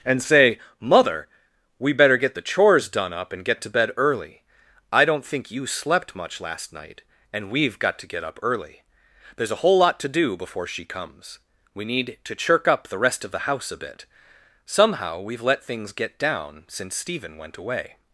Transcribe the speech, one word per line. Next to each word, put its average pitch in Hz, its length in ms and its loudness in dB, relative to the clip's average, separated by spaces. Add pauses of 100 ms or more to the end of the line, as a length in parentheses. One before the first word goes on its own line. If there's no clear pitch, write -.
And 131 180 0
say, 131 380 6 (200)
Mother, 110 480 4 (520)
we 139 140 0
better 135 240 6
get 127 180 0
the 131 60 -6
chores 175 480 4
done 95 240 -4
up 90 200 -8
and 92 120 -12
get 117 160 -2
to 110 80 -12
bed 113 280 0
early. 120 460 -4 (480)
I 135 140 6
don't 151 200 -2
think - 260 -8
you 131 140 -8
slept - 500 -4
much 87 260 -10
last 82 320 -10
night, 78 300 -18 (280)
and 104 200 -8
we've 131 280 0
got - 200 0
to 98 80 -18
get 85 160 -8
up 80 180 -10
early. 107 400 -4 (540)
There's 110 160 -4
a 104 100 -4
whole 190 160 6
lot 175 220 4
to 147 80 -6
do 135 280 0
before 90 300 -8
she 87 200 -12
comes. 80 540 -14 (340)
We 101 100 -10
need 123 400 -4
to - 120 -10
chirk - 320 2
up 151 200 0
the 98 100 -8
rest 123 260 0
of 101 80 -10
the - 140 -8
house 139 260 -4
a 80 60 -10
bit. 71 280 -14 (600)
Somehow 113 540 2
we've 113 220 -10
let 131 220 0
things 110 280 -8
get - 260 -6
down 80 500 -4
since 92 280 -10
Stephen 95 420 -8
went 78 200 -14
away." 101 380 -8 (180)